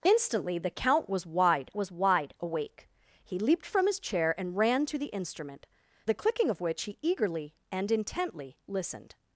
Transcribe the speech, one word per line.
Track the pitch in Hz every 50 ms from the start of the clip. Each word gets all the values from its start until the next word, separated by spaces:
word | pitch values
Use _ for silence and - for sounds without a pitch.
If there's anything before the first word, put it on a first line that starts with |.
| -
Instantly | 359 427 466 - - - 202 143 175 180
the | 170 165 190
Count | _ - - 254 277 320 - -
was | 196 185 -
wide | 170 160 180 185 175 165 143 131 - _
was | 208 202 -
wide | 175 170 190 196 185 170 147 - - _
awake. | - 170 160 156 147 - _ - - _ _ _ _ _ _ _
He | _ - 185 180
leaped | 208 240 330 - -
from | - - 392 370
his | 403 381 -
chair | - - - 175 160 160 -
and | - 185 180 180
ran | 196 214 226 247 269 302
to | 285 - 269
the | 285
instrument, | - - 196 180 - - - 151 143 139 143 - _ _ _ _ _ _ _ _
the | - 214
clicking | - - 427 466 - 440 277
of | 196 -
which | 175 165 165 - -
he | 208 202 _
eagerly | - 320 381 339 233 180 165 160 151 147 _ _ _ _
and | 190 190 196 202
intently | 226 220 208 - - 339 359 254 - 156 139 131 139 _ _
listened. | - 196 190 175 - - 107 107 - - _ _ _ _